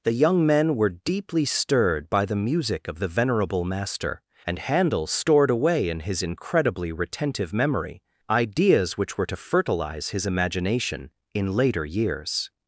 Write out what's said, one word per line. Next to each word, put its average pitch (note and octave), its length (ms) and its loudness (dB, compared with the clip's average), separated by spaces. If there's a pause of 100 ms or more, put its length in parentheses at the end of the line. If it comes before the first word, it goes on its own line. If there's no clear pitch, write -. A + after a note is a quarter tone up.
The A#2+ 100 2
young D#3 340 4
men D3+ 280 4
were G#2 220 2
deeply E3 480 -2
stirred F#2 680 0
by G2+ 160 0
the G#2 120 -2
music A2 500 -2
of D#2+ 120 -10
the F#2 100 -2
venerable G2 560 0
master F#2 560 -6 (260)
and F2+ 100 -4
Handel C3 500 0
stored D3 440 4
away B2 380 2
in E2 100 -4
his F2 240 -4
incredibly F2+ 720 -2
retentive F2 600 -4
memory G#2 480 -2 (280)
ideas A#2 680 2
which G2 200 -4
were F#2+ 80 0
to F#2 100 -6
fertilize E2 720 -2
his G2+ 160 -4
imagination F2+ 840 -2 (240)
in G2 200 0
later G#2+ 320 2
years. D#2+ 640 -4 (200)